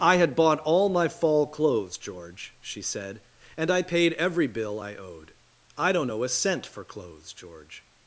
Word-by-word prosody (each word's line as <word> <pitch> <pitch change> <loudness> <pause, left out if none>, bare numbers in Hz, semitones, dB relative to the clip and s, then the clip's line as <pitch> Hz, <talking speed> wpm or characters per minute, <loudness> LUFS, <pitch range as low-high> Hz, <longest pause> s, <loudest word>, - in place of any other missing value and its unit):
"I 185 - +7
had 175 -2 +3
bought 160 -2 +4
all 175 +6 +3
my 175 -3 +2
fall 155 -2 +1
clothes, 150 - -1
George," 90 +1 -13
she - - -10
said; 100 +2 -7 0.3
"and 160 +2 -3
I 180 0 +3
paid 170 -1 +2
every 170 -1 0
bill 110 -2 -6
I 105 -1 -10
owed. 85 -5 -18 0.4
I 180 - +2
don't 170 -9 0
owe 110 -1 -5
a 125 - -2
cent 125 0 0
for - - -15
clothes, 85 +2 -16
George." 85 -6 -19
145 Hz, 185 wpm, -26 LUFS, -, 0.4 s, I